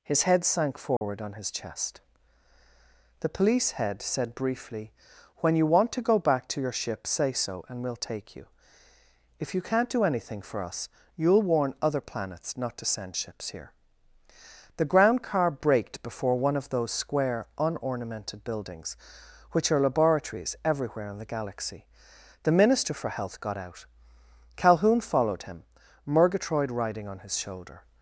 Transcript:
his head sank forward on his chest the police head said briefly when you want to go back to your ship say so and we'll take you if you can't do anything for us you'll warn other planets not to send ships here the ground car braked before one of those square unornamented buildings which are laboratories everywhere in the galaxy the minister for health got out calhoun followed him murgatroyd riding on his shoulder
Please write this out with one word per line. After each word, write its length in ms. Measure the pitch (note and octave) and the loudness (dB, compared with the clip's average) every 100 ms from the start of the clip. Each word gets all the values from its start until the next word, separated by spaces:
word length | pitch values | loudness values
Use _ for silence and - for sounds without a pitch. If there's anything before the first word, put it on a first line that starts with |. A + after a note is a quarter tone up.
his 200 | - C#3+ | 0 0
head 220 | F#3+ F3+ - | 4 4 2
sank 320 | - D3+ - | 0 -2 -2
forward 440 | - B2 G#2 G2+ | -2 -2 -2 -6
on 120 | G#2 | -8
his 180 | G2+ G2+ | -8 -10
chest 500 | - F#2+ - - - _ _ _ _ _ _ _ _ _ _ _ _ | -10 -12 -8 -8 -10 _ _ _ _ _ _ _ _ _ _ _ _
the 100 | D#3 | -8
police 420 | - G3+ B3 - | 0 2 2 -2
head 300 | - G#2+ G#2 | -2 -4 -4
said 340 | - - A#2 - | -6 -4 -4 -2
briefly 580 | C3 B2+ - A2 A2 _ - - - _ | -4 -4 -8 -10 -12 _ -20 -20 -20 _
when 180 | E3 D#3+ | 2 4
you 100 | D#3 | 6
want 260 | E3+ A3+ | 4 4
to 80 | - | -2
go 160 | A3+ G#3+ | 2 2
back 300 | D#3 B2+ - | 4 2 0
to 120 | - | -4
your 100 | C3 | -4
ship 340 | - - A2 - | -4 -4 -6 -4
say 280 | - C#3 | 0 0
so 300 | B2+ - F#2 - | 0 -4 -6 -10
and 160 | B2 | -8
we'll 260 | B2 A#2 - | -6 -6 -6
take 260 | A2 - - | -8 -8 -18
you 100 | - _ _ _ - _ _ _ _ _ | -20 _ _ _ -20 _ _ _ _ _
if 140 | D3 | -4
you 80 | F#3 | -4
can't 340 | - A3+ A#3+ B3 | 0 -2 0 2
do 100 | G3 | 2
anything 360 | B2 - G#2 | 0 -4 -12
for 220 | - G#2+ | -8 -6
us 240 | F2+ - - _ _ - | -6 -8 -12 _ _ -2
you'll 260 | D#3+ G3+ | 4 4
warn 320 | G3 D#3+ C#3 - | 4 2 2 0
other 200 | D3+ C#3+ | 0 0
planets 540 | - A#2 F#2+ F2 - - | -6 -8 -8 -8 -10 -6
not 220 | A#2+ - | -6 -6
to 80 | - | -6
send 320 | - F#2 E2+ | -4 -6 -8
ships 340 | - - - | -10 -10 -12
here 220 | F2+ C#2 _ _ _ _ _ _ - - - - - | -10 -14 _ _ _ _ _ _ -20 -20 -20 -20 -4
the 160 | D3+ | 4
ground 320 | F#3 G#3 B3 | 6 6 4
car 260 | - G3 F3 | 0 2 2
braked 540 | C#3+ D3+ C3 - - | 2 4 4 2 -12
before 320 | A#2+ - C3 B2 | -12 -2 0 2
one 200 | C3+ C#3+ | 2 0
of 140 | C3+ | -2
those 220 | B2+ A#2 | -4 -2
square 560 | - - C#3+ C3+ A#2 G#2 - | -4 -2 -2 0 -4 -8 -4
unornamented 840 | D#3 E3 C3 B2 A#2 A2 G#2 G#2+ | -2 -2 -4 -4 -6 -8 -10 -10
buildings 520 | - A2 F#2+ E2 - - - - - - - | -6 -6 -6 -10 -12 -14 -20 -20 -20 -20 -4
which 200 | E3 - | -2 2
are 80 | D3 | 2
laboratories 760 | C#3 C3+ D#3+ D#3 - G#2 - - | 2 4 4 4 -2 -10 -10 -4
everywhere 440 | D#3+ C#3+ A#2+ A2+ G#2 | -2 -2 -4 -6 -10
in 100 | G2+ | -10
the 160 | A2 | -8
galaxy 540 | A2+ G#2 - - G#2 _ _ - - - _ | -6 -8 -8 -10 -12 _ _ -20 -20 -20 _
the 80 | - | 2
minister 420 | E3+ A3 C4 - | 6 6 4 0
for 160 | D3 A2 | -4 -6
health 300 | - G2 - | -4 -6 -6
got 180 | G#2+ G2 | -6 -6
out 280 | F2+ - - _ - - - - - - | -8 -14 -20 _ -20 -20 -20 -20 -20 4
calhoun 440 | F3+ E3+ G#3+ A#3 | 6 8 6 4
followed 440 | - D3 A2+ F#2 | 2 2 2 0
him 200 | - E2 - _ _ _ - | -8 -14 -18 _ _ _ 0
murgatroyd 640 | D3+ F3+ F#3 - D3+ C#3 | 6 6 4 -2 0 0
riding 380 | A#2+ A2+ G#2+ G#2 | -2 -2 -4 -10
on 120 | F#2+ | -12
his 160 | G2 - | -8 -8
shoulder 460 | - F#2 E2 C#2 _ _ | -6 -10 -12 -18 _ _